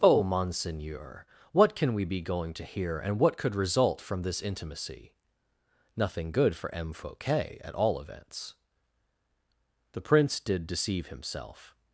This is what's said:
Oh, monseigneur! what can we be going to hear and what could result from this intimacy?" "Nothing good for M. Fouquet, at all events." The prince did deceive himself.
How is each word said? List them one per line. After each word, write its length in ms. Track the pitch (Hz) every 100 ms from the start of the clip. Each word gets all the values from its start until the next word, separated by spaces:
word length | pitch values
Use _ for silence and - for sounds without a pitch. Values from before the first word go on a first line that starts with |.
Oh, 200 | 190 123
monseigneur! 1000 | 95 92 92 90 90 80 78 71 67 - - - -
what 240 | 170 208
can 180 | - 139
we 120 | 107
be 160 | 90 92
going 320 | 85 87 82
to 80 | 82
hear 360 | 80 104 87 80
and 220 | 98 104
what 160 | 151 -
could 200 | 131 98
result 440 | 92 127 120 78
from 220 | - 95
this 200 | 90 85
intimacy?" 720 | 101 95 82 73 - 62 - _ _ _ _ _ _ _ _ -
"Nothing 360 | 101 - 82
good 240 | 113 131 82
for 180 | -
M. 200 | 85 82
Fouquet, 680 | 82 - - - 147 - -
at 100 | -
all 260 | - 110 71
events." 540 | 73 - - - - - _ _ _ _ _ _ _ _ _ _ _ _ _
The 100 | 110
prince 380 | - 151 143 -
did 260 | - 92 82
deceive 420 | 87 - 92 80
himself. 680 | 65 - - 55 - - _ _